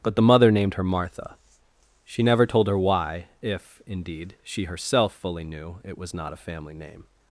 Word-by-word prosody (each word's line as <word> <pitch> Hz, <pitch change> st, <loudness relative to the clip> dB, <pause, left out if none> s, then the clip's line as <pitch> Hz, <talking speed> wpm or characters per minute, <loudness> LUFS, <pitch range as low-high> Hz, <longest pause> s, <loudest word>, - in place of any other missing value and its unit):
But 110 Hz, -2 st, -2 dB
the 115 Hz, -, +3 dB
mother 120 Hz, 0 st, +8 dB
named 100 Hz, -2 st, +1 dB
her 95 Hz, -, -4 dB
Martha. 90 Hz, -1 st, -5 dB, 0.7 s
She 120 Hz, -, -4 dB
never 120 Hz, 0 st, +5 dB
told 110 Hz, -2 st, +2 dB
her 100 Hz, 0 st, 0 dB
why, 85 Hz, -3 st, -1 dB
if, -, -, -8 dB
indeed, 85 Hz, -1 st, -11 dB
she -, -, -7 dB
herself -, -, 0 dB
fully 85 Hz, -3 st, -9 dB
knew; 80 Hz, +3 st, -14 dB
it 95 Hz, -3 st, -14 dB
was 90 Hz, -2 st, -12 dB
not 80 Hz, -3 st, -9 dB
a -, -, -16 dB
family 80 Hz, -3 st, -13 dB
name. 80 Hz, -2 st, -18 dB
90 Hz, 190 wpm, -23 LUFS, 80-105 Hz, 0.7 s, mother